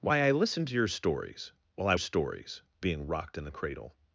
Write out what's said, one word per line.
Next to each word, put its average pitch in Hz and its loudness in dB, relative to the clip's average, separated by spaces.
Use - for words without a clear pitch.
Why, 147 4
I 139 6
listened 165 2
to 123 -4
your 120 4
stories - -2
while 95 0
I 95 6
stories - -2
being 78 -2
rocked 78 -4
in 76 -6
the 71 -8
cradle." 64 -8